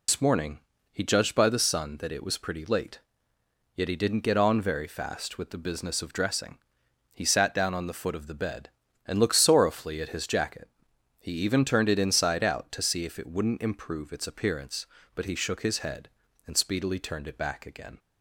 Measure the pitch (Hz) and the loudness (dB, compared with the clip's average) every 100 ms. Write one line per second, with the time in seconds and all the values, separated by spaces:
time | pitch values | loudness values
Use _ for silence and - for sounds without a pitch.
0 | - - 139 107 73 76 _ _ _ - | -2 2 4 4 0 -10 _ _ _ -6
1 | 95 104 110 - 110 120 - 85 76 73 | 2 4 4 4 4 4 0 0 -4 -8
2 | 82 73 95 - - 80 80 107 - - | -8 -6 -6 -6 -6 -8 -2 -2 -2 -16
3 | _ _ _ _ _ _ _ - 90 87 | _ _ _ _ _ _ _ -4 -4 0
4 | 101 107 110 104 104 110 98 76 76 - | 0 0 2 4 4 4 0 -2 -6 -8
5 | - - - - - 90 85 85 87 - | -8 -6 -8 -8 -8 -6 -6 -4 -4 -6
6 | 82 - 95 - - - _ _ _ _ | -6 -2 -2 -2 -8 -18 _ _ _ _
7 | _ - 87 - 98 - 95 90 87 - | _ -4 2 4 4 2 0 0 -6 -4
8 | 92 82 76 76 90 80 - _ _ _ | -6 -6 -10 -6 -6 -6 -16 _ _ _
9 | - 98 113 - - 156 85 - 82 78 | -4 2 4 6 8 8 6 2 -8 -6
10 | 80 80 - 101 78 - - _ _ _ | -6 -6 -2 -2 -2 -6 -20 _ _ _
11 | _ _ - 85 101 131 135 113 107 101 | _ _ -8 -2 2 4 4 4 4 4
12 | 95 - 87 85 107 67 - - - 87 | 4 4 2 2 0 0 -6 -4 -2 -2
13 | 82 - - 87 110 117 110 - - 80 | -4 -8 -6 0 0 0 -4 -6 -6 -8
14 | 73 - - - 107 76 69 - - - | -6 -8 -10 -2 -2 -2 -6 -10 -10 -20
15 | _ - 95 87 - 92 110 - 80 65 | _ -8 -6 -4 -4 -2 -2 -2 -6 -8
16 | - _ _ _ - 82 - 92 92 92 | -14 _ _ _ -4 -2 0 -2 -2 -4
17 | - 78 73 - 73 - 76 - - - | -6 -8 -8 -6 -6 -6 -12 -14 -16 -18
18 | _ _ | _ _